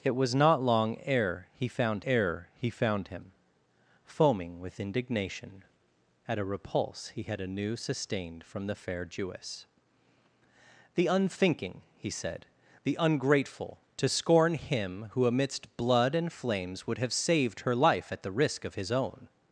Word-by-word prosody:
It 135 -3 +2
was 130 -1 +2
not 150 0 +6
long 115 -2 +3
ere 100 -10 0
he 125 - -3
found 110 -5 -1
ere 90 -10 +1
he 120 - -3
found 105 -5 -1
him, - - -13 0.7
foaming 85 -1 +2
with 90 +4 -11
indignation 100 -3 -4 0.6
at 115 - -1
a 100 - -2
repulse 100 0 -4
he - - -7
had 105 -3 -6
anew 100 +4 -4
sustained 95 -9 -5
from 100 -2 -8
the 105 - -3
fair 95 -4 -7
Jewess. 90 +2 -8 1.3
"The 175 - +4
unthinking," 180 - +1 0.2
he - - -7
said, - - -6 0.4
"the 140 - +1
ungrateful, 145 -3 +2 0.2
to 135 - +2
scorn 165 +4 +5
him 110 - -4
who, 125 +4 +3
amidst 135 +3 -1
blood 120 +3 +3
and 165 0 0
flames, 95 - -4
would 115 - -3
have 125 -3 -1
saved 140 - +2
her 125 -1 +1
life - - +4
at - - -8
the - - -5
risk - - +1
of - - -8
his - - -5
own! - - -2
115 Hz, 155 wpm, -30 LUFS, 95-135 Hz, 1.3 s, not